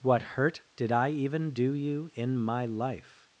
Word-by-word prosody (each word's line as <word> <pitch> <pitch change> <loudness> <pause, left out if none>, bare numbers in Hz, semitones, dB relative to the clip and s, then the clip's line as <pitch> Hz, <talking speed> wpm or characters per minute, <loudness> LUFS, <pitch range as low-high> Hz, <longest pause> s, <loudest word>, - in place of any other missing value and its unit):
What 125 -3 +5
hurt 155 +5 0
did 120 -2 -1
I 120 +4 +4
even 155 +2 -1
do 130 +1 +2
you 145 +2 -2
in 120 +2 -1
my 120 +1 0
life? 115 +2 -5
130 Hz, 175 wpm, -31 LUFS, 120-145 Hz, -, What